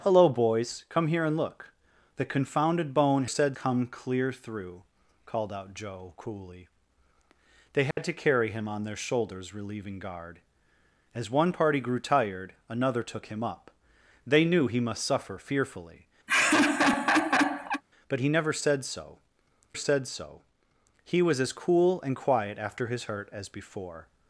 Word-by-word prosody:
"Hello, 180 -3 +8
boys! 115 -2 0
come 165 0 +1
here 165 +1 +1
and 155 0 0
look: 155 - -6 0.4
the - - -3
confounded 150 +3 0
bone 140 -1 +3
said 140 +3 +1
come 130 -2 -1
clear 130 +1 -3
through," 105 -8 -12 0.4
called 110 -2 -5
out 100 -1 -11
Joe, 95 -4 -12
coolly. 90 -5 -14 1.0
They 140 - +3
had 155 - -4
to 175 -2 -5
carry 120 -7 +4
him 110 -1 -7
on 105 0 -6
their 105 -1 -8
shoulders, 100 -6 -4
relieving 100 -1 -10
guard. 85 -2 -12 0.7
As 115 -2 -7
one 155 +7 +3
party 155 -5 +2
grew 125 0 -2
tired, 95 -10 0 0.2
another 120 0 -1
took 110 - -11
him 110 +2 -8
up. 115 - -7 0.6
They 150 +5 +6
knew 165 -6 +4
he 120 +1 -1
must 115 -3 -3
suffer - - -2
fearfully, 100 -12 -5 2.0
but 135 -2 -2
he 140 - +2
never 155 0 +2
said 145 -3 +1
so 140 - -9 0.6
said 140 -3 0
so. 140 - -11 0.6
He 175 +1 +2
was 155 -6 +2
as 130 - 0
cool 175 0 +3
and 135 -1 -3
quiet 110 -6 0
after 105 +4 -5
his 120 0 -5
hurt 100 -2 -8
as 100 -3 -11
before. 90 -5 -14
120 Hz, 150 wpm, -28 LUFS, 105-145 Hz, 2.0 s, Hello